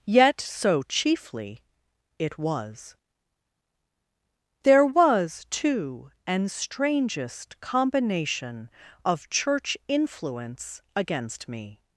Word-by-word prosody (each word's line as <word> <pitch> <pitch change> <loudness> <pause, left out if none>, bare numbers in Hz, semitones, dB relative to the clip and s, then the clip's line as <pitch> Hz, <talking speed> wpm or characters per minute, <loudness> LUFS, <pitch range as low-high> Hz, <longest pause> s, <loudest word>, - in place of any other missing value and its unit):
Yet 255 +6 +7
so, 175 - 0
chiefly, 120 - -2 0.6
it 155 -1 -4
was. 140 -8 -6 1.7
There 275 +1 +9
was, 260 - +3
too, 140 - -3 0.2
an 190 +2 -1
strangest 245 - -3
combination 180 - -1 0.3
of 175 -5 -2
church 285 -1 0
influence 145 - -4
against 160 - -4
me. 105 -3 -12
180 Hz, 80 wpm, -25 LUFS, -, 1.7 s, There